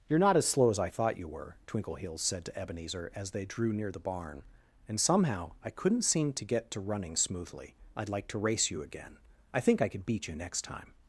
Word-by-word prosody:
"You're 155 +2 +4
not 195 -2 +8
as 155 - +5
slow 125 -4 +6
as 105 -2 +1
I - - +1
thought 115 -1 0
you 90 - -9
were," 80 +1 -12
Twinkleheels 80 0 -6
said - - 0
to - - -9
Ebenezer 85 +1 -7
as 100 -2 -7
they 100 -2 -5
drew 115 +3 -1
near 105 -2 -3
the - - -10
barn. 85 -7 -7 0.5
"And 110 0 -3
somehow 110 - +4
I 110 - -5
couldn't 230 - +2
seem 155 -8 +4
to 110 -7 -4
get 115 +1 -2
to 105 - -4
running 95 -5 -5
smoothly. 90 -2 -1 0.2
I'd 110 -1 -5
like 100 0 -4
to - - -5
race 110 +1 +3
you - - -6
again. - - -14 0.4
I - - +3
think 235 -2 +5
I - - +4
could 95 -2 -10
beat 110 -4 -2
you 80 - -9
next 85 +3 -3
time." - - -12
105 Hz, 235 wpm, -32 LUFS, 90-115 Hz, 0.5 s, not